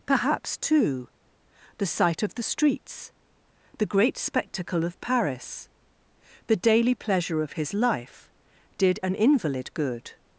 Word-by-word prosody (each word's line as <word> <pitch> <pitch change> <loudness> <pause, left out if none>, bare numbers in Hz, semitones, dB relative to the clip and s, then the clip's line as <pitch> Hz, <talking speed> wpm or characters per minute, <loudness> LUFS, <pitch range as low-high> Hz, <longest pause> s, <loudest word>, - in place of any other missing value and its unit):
Perhaps, - - +1
too, 135 - +1 0.7
the 200 - -1
sight 170 0 +1
of 210 - -2
the 235 - -4
streets, 295 +5 -1 0.7
the 215 - +1
great 205 +6 +2
spectacle 175 -2 -2
of 170 +1 -5
Paris, 225 - -2 0.8
the 220 - +4
daily 230 +5 +4
pleasure 175 -8 -1
of 155 - -6
his 155 +3 -4
life, 210 - -2 0.5
did 185 -1 +3
an 185 0 -1
invalid 185 - +2
good. 130 -6 -4
190 Hz, 125 wpm, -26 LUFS, 155-230 Hz, 0.8 s, the